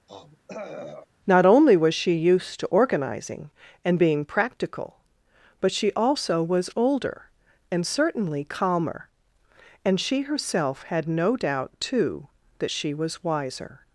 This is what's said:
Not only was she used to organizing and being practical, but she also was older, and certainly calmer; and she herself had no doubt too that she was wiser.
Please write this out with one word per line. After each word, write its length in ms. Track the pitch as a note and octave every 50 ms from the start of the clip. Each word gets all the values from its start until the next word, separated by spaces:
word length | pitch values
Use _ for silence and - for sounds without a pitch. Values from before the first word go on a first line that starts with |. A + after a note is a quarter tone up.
| _ _ G2+ G2 F2 D2+ - _ _ - G3 A3 G3+ D#3+ D#3 D#3 D#3+ - D3+ - - _ _ _ _
Not 200 | - F#3 F#3 F3+
only 300 | F#3 G#3+ C#4 D#4+ C#4+ G3+
was 180 | E3+ D#3+ D#3+ D#3+
she 200 | - - F#3 E3+
used 460 | E3 D#3+ F3 F3+ F#3 - - - -
to 60 | -
organizing 800 | - - F#3+ B3+ - - D3+ C3+ B2 G#2+ - - - - - D3+ D3+ _ _ - - - _ _
and 140 | F3+ F3
being 280 | E3 F3 D#3+ D3+ D3 D3
practical, 720 | - - G#3 G3+ B3+ - _ - - - - - - _ _ _ _ _ _ _ _ _ _ _ _ _ _
but 120 | - F#3+
she 200 | - - - G3+ -
also 500 | - A3 C4 D4 C#4+ - - F3 E3 E3
was 260 | E3 F#3 F3+ F3+ - -
older, 540 | A#3 A#3 C4 C#4+ B3 - - - - - _ _ _ _ _ _ _ _ _
and 140 | F#3 F3 F3
certainly 560 | - - - D4+ E4+ - A#3+ G#3 E3 D3+ C#3+ C#3+
calmer; 640 | _ - - G3+ F#3 F3+ E3+ E3 B2+ - - - _ _ _ _ _ _ _ _ _ _ - - - - _ _
and 120 | G3+ F#3+
she 260 | F#3 - - C4+ C4+ C#4
herself 600 | C#4 D4+ - - - - F#3 D3+ C3 C3+ - -
had 240 | - F3+ E3 D3+
no 300 | D#3+ D#3+ E3 E3 G3 B3+
doubt 340 | B3 - D3 C#3+ C3+ B2+ - _ _
too 480 | - - C#4 A#3+ F3+ A#2+ E2 C#2+ C#3+ _ _ _ _ _ _
that 140 | _ - -
she 260 | - - - D#3 C#3+
was 280 | D3+ D#3+ E3 - - -
wiser. 580 | E3+ D#3 D3+ C#3 C3 - - - - C3 - _ _